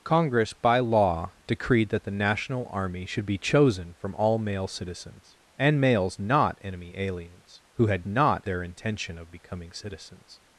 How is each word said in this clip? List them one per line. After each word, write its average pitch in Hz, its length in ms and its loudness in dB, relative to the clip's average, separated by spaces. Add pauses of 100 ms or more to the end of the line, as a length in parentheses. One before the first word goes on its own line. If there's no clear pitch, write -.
Congress 135 500 2
by 120 260 4
law 101 520 2 (140)
decreed 113 440 2
that 107 140 -2
the 101 80 -8
national 104 580 -2
army 92 360 -6
should 107 200 -6
be 101 120 -2
chosen 98 560 4
from 98 220 -8
all 110 220 2
male 101 300 -2
citizens - 720 -12 (200)
and 143 220 2
males 113 380 4
not 104 440 0
enemy 90 360 -12
aliens 90 640 -8 (120)
who 117 140 2
had 98 160 0
not 104 420 0
their 90 160 -4
intention 90 560 -8
of 85 140 -16
becoming 87 400 -14
citizens. - 680 -16 (180)